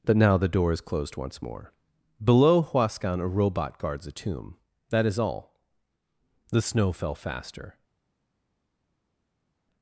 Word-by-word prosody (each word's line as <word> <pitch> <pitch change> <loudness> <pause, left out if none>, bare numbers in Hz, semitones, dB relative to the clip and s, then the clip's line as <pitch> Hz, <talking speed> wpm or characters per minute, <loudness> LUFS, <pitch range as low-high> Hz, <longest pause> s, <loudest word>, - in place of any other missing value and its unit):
But 110 -2 +3
now 105 -3 +7
the 95 0 0
door 85 -1 +1
is 80 - -3
closed 75 -1 -6
once 65 0 -9
more. - - -12 0.5
Below 145 +9 +7
Huascan 110 - -1
a 90 - -3
robot 100 0 -1
guards 70 0 -7
a - - -11
tomb, 70 - -9 0.3
that 110 0 +2
is 105 - -1
all. - - -5 0.9
The 115 - +3
snow 105 -3 0
fell 85 - -6
faster. - - -11
100 Hz, 135 wpm, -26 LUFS, 85-110 Hz, 0.9 s, now